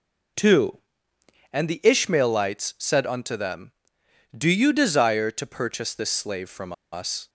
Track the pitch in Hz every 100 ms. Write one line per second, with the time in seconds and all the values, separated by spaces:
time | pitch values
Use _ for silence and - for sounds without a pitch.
0 | _ _ _ - 214 175 107 - _ _
1 | _ _ _ _ _ 135 165 - 220 262
2 | - 160 123 110 101 104 - - - 147
3 | 127 123 - 113 95 87 101 _ _ _
4 | _ _ _ 120 151 190 277 294 254 143
5 | 117 110 110 - - - 117 - 117 -
6 | 107 - 104 95 92 - 92 87 _ 87
7 | 92 - -